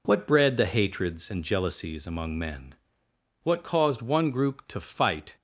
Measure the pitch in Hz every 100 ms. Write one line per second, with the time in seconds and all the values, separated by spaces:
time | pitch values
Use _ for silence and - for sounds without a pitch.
0 | - 202 - 147 139 123 98 110 101 -
1 | 90 80 - 95 78 98 92 - 82 78
2 | 87 82 82 80 80 69 67 - _ _
3 | _ _ _ _ 156 175 - 165 151 120
4 | 113 151 160 127 139 135 - 104 - -
5 | 123 78 - -